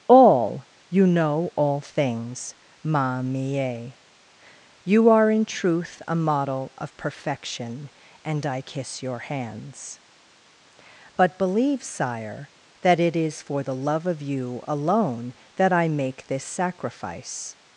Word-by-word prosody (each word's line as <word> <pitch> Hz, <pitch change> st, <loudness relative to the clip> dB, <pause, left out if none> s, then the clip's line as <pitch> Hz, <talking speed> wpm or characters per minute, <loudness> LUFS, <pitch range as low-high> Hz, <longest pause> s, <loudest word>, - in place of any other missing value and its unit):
"All! 235 Hz, -, +8 dB, 0.2 s
you 190 Hz, +2 st, +5 dB
know 165 Hz, -2 st, +2 dB
all 145 Hz, -1 st, +2 dB
things, 125 Hz, -4 st, -4 dB, 0.3 s
ma 135 Hz, -5 st, 0 dB
mie; 130 Hz, -2 st, -4 dB, 0.8 s
you 225 Hz, +5 st, +6 dB
are 220 Hz, -1 st, +7 dB
in 220 Hz, 0 st, +3 dB
truth 175 Hz, -5 st, -2 dB
a 165 Hz, -, -1 dB
model 140 Hz, -5 st, -1 dB
of -, -, -10 dB
perfection, 125 Hz, +3 st, -7 dB, 0.3 s
and 155 Hz, -1 st, -3 dB
I 130 Hz, -4 st, -3 dB
kiss 135 Hz, -1 st, -9 dB
your 130 Hz, -2 st, -6 dB
hands." 125 Hz, -1 st, -9 dB, 1.2 s
"But 185 Hz, 0 st, +3 dB
believe, 235 Hz, +8 st, +1 dB
sire, 120 Hz, +3 st, -6 dB, 0.3 s
that 175 Hz, -2 st, +5 dB
it 170 Hz, 0 st, +2 dB
is 160 Hz, -1 st, -2 dB
for 140 Hz, -2 st, -4 dB
the 135 Hz, 0 st, -5 dB
love 150 Hz, +5 st, -2 dB
of 175 Hz, -5 st, -2 dB
you 130 Hz, -4 st, -6 dB
alone 150 Hz, -, 0 dB, 0.2 s
that 190 Hz, -1 st, +4 dB
I 170 Hz, -1 st, +4 dB
make 135 Hz, -4 st, -4 dB
this 135 Hz, 0 st, -4 dB
sacrifice." 180 Hz, -1 st, -6 dB
145 Hz, 125 wpm, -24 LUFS, 130-175 Hz, 1.2 s, All